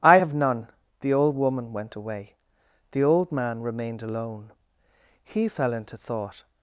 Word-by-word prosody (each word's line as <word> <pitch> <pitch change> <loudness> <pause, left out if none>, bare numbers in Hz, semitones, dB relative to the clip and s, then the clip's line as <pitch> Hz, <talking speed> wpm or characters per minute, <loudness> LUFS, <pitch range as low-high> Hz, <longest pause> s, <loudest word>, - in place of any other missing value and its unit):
"I 170 +3 +13
have 180 -5 +6
none." 130 -6 +1 0.3
The 140 0 +2
old 145 +1 +4
woman 130 -4 0
went 105 +1 -8
away, 105 -2 -9 0.6
the 135 - +2
old 165 +3 +4
man 120 -4 -2
remained 115 -1 -5
alone. 110 -1 -7 0.7
He 220 +1 0
fell 130 - 0
into 110 -3 -7
thought. 105 -5 -7
120 Hz, 155 wpm, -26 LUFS, 110-140 Hz, 0.7 s, I